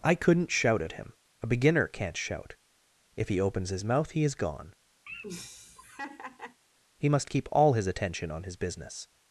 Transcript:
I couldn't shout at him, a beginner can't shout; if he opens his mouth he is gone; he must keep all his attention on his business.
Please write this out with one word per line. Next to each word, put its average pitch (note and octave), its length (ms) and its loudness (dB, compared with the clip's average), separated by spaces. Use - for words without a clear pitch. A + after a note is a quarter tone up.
I F3 120 4
couldn't E3+ 340 4
shout A2 320 4
at D#2+ 120 -6
him, - 200 -12
a A#2 40 -4
beginner B2+ 400 4
can't - 300 -6
shout; - 380 -6
if - 140 -4
he F#2 100 2
opens F#2+ 300 0
his F#2 140 -4
mouth B2+ 260 2
he D#3 140 0
is C#3+ 100 2
gone; D#2 400 -4
he D3 100 0
must D3 220 2
keep - 240 -2
all D3 220 6
his G#2 120 0
attention F2 440 -4
on D#2+ 140 -8
his F2+ 120 -10
business. E2 520 -8